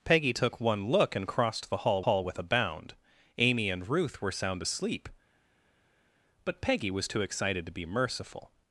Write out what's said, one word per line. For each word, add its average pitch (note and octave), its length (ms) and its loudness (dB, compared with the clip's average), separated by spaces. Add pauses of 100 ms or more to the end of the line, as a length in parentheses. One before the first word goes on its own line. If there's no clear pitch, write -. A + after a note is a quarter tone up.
Peggy D3+ 300 4
took - 300 0
one G#2 260 2
look D#3+ 280 2
and F#2+ 120 -2
crossed - 420 0
the G2 100 0
hall G2 240 2
hall F#2+ 240 2
with F2+ 160 -4
a F#2 40 -6
bound. F2 500 0 (440)
Amy A#2+ 320 4
and F2+ 180 -2
Ruth D3+ 340 -2
were G2 100 0
sound F#2 300 -2
asleep, F#3 460 -4 (1400)
but - 160 -4
Peggy E3+ 300 0
was F#2+ 160 -2
too A2 140 0
excited F#2+ 440 -2
to F#2 60 -10
be F2 140 -8
merciful. - 640 -4 (200)